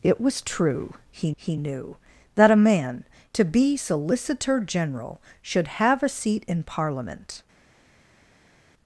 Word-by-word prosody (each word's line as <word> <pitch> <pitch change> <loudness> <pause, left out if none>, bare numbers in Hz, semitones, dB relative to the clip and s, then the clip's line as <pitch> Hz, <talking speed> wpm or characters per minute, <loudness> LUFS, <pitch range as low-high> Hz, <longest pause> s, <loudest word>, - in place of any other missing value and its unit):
It - - +3
was 260 +1 0
true, - - -2 0.2
he 165 - -4
he 170 -1 -5
knew, 145 -3 -8 0.4
that 215 +1 +9
a 220 - +7
man, 185 - +3 0.3
to 220 - +3
be 260 - +3
Solicitor 250 - -1
General, 165 - -5 0.2
should 175 -5 -1
have 255 - +2
a - - +3
seat 215 -4 -3
in 170 -2 -3
Parliament. 145 -8 -7
195 Hz, 130 wpm, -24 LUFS, 155-245 Hz, 0.4 s, that